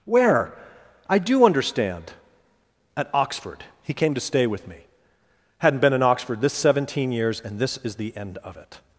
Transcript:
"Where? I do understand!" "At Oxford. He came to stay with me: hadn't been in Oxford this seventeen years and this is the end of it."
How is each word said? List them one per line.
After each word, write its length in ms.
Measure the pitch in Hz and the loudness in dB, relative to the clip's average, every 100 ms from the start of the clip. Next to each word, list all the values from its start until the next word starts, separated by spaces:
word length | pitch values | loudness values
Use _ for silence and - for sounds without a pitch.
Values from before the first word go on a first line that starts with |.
"Where? 480 | - 240 240 127 92 - - - _ _ - | 4 4 6 4 0 -10 -20 -20 _ _ 0
I 80 | 190 | 0
do 280 | 180 262 | 2 6
understand!" 680 | 233 143 - - 101 87 82 - _ _ _ _ _ _ _ | 6 4 -2 -2 -2 -4 -14 -20 _ _ _ _ _ _ _
"At 140 | - 143 | -10 -2
Oxford. 520 | 143 135 - 92 71 - _ | -2 -2 -6 -12 -16 -20 _
He 100 | - | -12
came 200 | 139 160 | -2 0
to 80 | 131 | 0
stay 260 | - 139 120 | -2 0 0
with 200 | 101 - | -2 -10
me: 200 | 85 _ _ _ _ _ _ _ _ | -20 _ _ _ _ _ _ _ _
hadn't 200 | 165 139 | 0 4
been 140 | 139 | 2
in 100 | 131 | 4
Oxford 380 | 127 123 - 110 | 2 2 -2 -2
this 120 | 139 | -2
seventeen 580 | - 151 139 139 143 131 | 2 2 2 -2 -4 -4
years 280 | 117 113 107 | -2 -2 -4
and 200 | 107 104 | -10 -6
this 180 | 127 - | -6 -4
is 180 | 117 | -10
the 200 | 101 110 | -8 -10
end 220 | 104 101 95 | -10 -12 -12
of 180 | 92 73 | -16 -18
it." 240 | - - _ | -20 -20 _